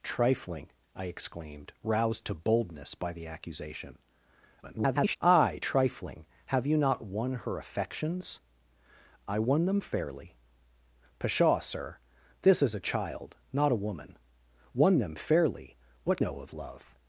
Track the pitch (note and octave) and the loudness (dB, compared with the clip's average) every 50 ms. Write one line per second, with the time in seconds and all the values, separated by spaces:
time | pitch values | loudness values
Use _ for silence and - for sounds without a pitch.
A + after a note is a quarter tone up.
0 | - - - - A#2+ B2+ C3+ - - F#2 E2+ D#2 - - _ _ _ _ _ G2 | -8 -6 0 2 2 2 2 0 -2 -8 -8 -8 -10 -14 _ _ _ _ _ -8
1 | F#2+ F2+ E2+ - - - - E2+ D#2+ D2+ D2 D2 D2 - - _ - A2 A2 A2 | -8 -6 -4 -4 -6 -4 -4 -8 -10 -10 -12 -14 -14 -18 -20 _ -2 0 2 2
2 | A#2 A#2 A2+ - _ - G2 D#2 - - A2+ A#2 A#2 F2+ E2 D2 - - - _ | 2 2 0 -2 _ -6 -6 -2 2 2 2 2 2 -2 -8 -8 -6 -6 -4 _
3 | F2+ F2 E2+ E2 E2 D#2+ D#2+ D#2 - F2 D#2 - D#2+ D#2 D2 - - C#2 C2+ - | -4 -6 -6 -6 -8 -10 -10 -10 -10 -10 -8 -8 -8 -8 -10 -12 -12 -14 -16 -20
4 | _ _ _ _ _ _ _ _ - _ _ _ - G#2 - - A2 C3+ B2+ C#3+ | _ _ _ _ _ _ _ _ -20 _ _ _ -20 -12 -4 0 0 2 4 2
5 | C#3 - - _ - F3 - E3 B2+ G#2 D#2 - - - - C3+ C3 B2+ - - | 2 2 0 _ 4 6 6 6 6 4 0 -4 -6 0 2 2 2 2 0 -4
6 | F#2+ D2+ - D#2+ D#2+ _ _ _ _ - C3+ C3 A#2+ C#3+ D#3 D#3 D3 C3+ B2+ - | -8 -10 -10 -12 -16 _ _ _ _ -2 -2 0 2 2 2 2 2 2 0 0
7 | - G2 F#2+ G#2+ A#2+ C3 C3 A#2 - A#2+ G2 E2 - - - G#2 F#2+ - - - | -4 -6 -4 -4 -2 -2 -4 -4 -4 -6 -6 -6 -8 -6 -4 -4 -4 -4 -4 -6
8 | D#3 D#3 F3 F#3 - - - - _ _ _ _ _ _ _ _ _ _ - - | -4 -4 -4 -4 -6 -6 -8 -10 _ _ _ _ _ _ _ _ _ _ -20 -20
9 | - - - _ _ - G2+ G#2+ A2 A#2 C#3 D#3+ E3+ F#3 G3 G3+ - - - G2 | -20 -20 -20 _ _ -4 -2 0 2 2 2 2 2 2 0 -2 -2 -2 -4 -2
10 | D#2+ C#2+ C2+ C#2 - - - _ _ _ _ _ _ _ _ _ _ _ _ _ | -2 -4 -8 -12 -14 -18 -20 _ _ _ _ _ _ _ _ _ _ _ _ _
11 | _ _ _ _ - A2 - - E3+ D#3+ B2 F#2+ - - - E2+ C#2 C#2 - _ | _ _ _ _ -4 -2 2 4 4 4 4 2 0 -2 -2 -2 -4 -10 -12 _
12 | _ _ _ _ _ _ _ _ - - F#3+ - C#3+ A#2 - G2+ - - - A2 | _ _ _ _ _ _ _ _ 6 6 6 8 6 4 2 0 -2 -2 -2 -2
13 | G2+ E2 C#2 - - - - _ _ _ - C#3 D3 D3 B2+ G#2 G2+ G#2+ F#2+ D#2 | -2 -4 -6 -8 -10 -14 -16 _ _ _ 0 2 2 2 2 2 0 -4 -4 -6
14 | - - - - _ _ _ _ _ _ _ _ _ - - A#2+ D3 F#3+ F#3+ C#3+ | -10 -14 -18 -20 _ _ _ _ _ _ _ _ _ -8 2 4 6 6 6 6
15 | G#2 D#2+ D2+ - - - D#3 E3+ E3+ B2+ D#2+ C#2 C#2 - - _ _ _ _ _ | 4 0 -4 -8 0 2 4 4 4 2 -2 -4 -12 -16 -20 _ _ _ _ _
16 | _ E3+ F#3 - A#2 F2 - C#2+ C#2 - - D#2 C#2+ C2 B1+ - - - - _ | _ -2 0 0 0 -2 -2 -8 -10 -10 -10 -10 -10 -10 -12 -14 -18 -20 -20 _
17 | _ | _